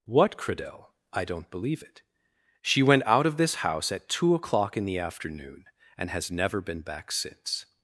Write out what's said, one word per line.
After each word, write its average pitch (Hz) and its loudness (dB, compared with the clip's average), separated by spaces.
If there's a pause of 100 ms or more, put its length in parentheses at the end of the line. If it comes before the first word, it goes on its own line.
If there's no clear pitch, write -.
"What, 151 2
Cradell? - -8 (260)
I 95 -2
don't 85 -8
believe 120 -6
it." - -20 (600)
"She - 2
went 135 8
out 123 6
of 151 0
this 160 2
house 80 -2
at 95 -8
two 175 2
o'clock 107 0
in 104 -2
the 95 -2
afternoon, 76 -8 (320)
and 87 -6
has 87 -6
never 95 -2
been 85 -8
back 76 -12
since." - -8 (180)